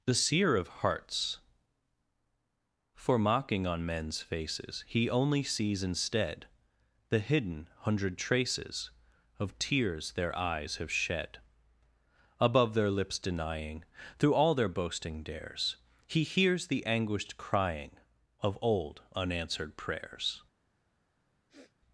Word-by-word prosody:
THE 125 - +4
SEER 150 +10 +6
OF 90 - 0
HEARTS - - 0 1.5
For 125 -3 +2
mocking 105 -3 +2
on 85 -1 -2
men's 80 -2 -3
faces 80 -2 -5
He 115 0 +2
only 140 +4 +3
sees 105 -7 0
instead 90 -3 -1 0.6
The 115 - +4
hidden, 100 - -1
hundred 100 -4 0
traces 125 0 0 0.5
Of 100 -1 -6
tears 85 - +1
their 85 -2 -2
eyes 80 -4 -2
have - - -7
shed. - - 0 1.0
Above 120 -1 +6
their 110 -2 +3
lips 100 -1 -1
denying, 80 -3 -5 0.3
Through 145 0 +5
all 155 +3 +6
their 115 -6 +2
boasting 85 -2 -4
dares, - - -3 0.3
He 160 - +2
hears 180 +1 +4
the 135 -7 -1
anguished 105 -2 0
crying 90 -9 -1 0.4
Of 100 -2 -1
old 105 -11 0
unanswered 90 -4 -3
prayers. - - -4
100 Hz, 110 wpm, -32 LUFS, 85-125 Hz, 1.5 s, SEER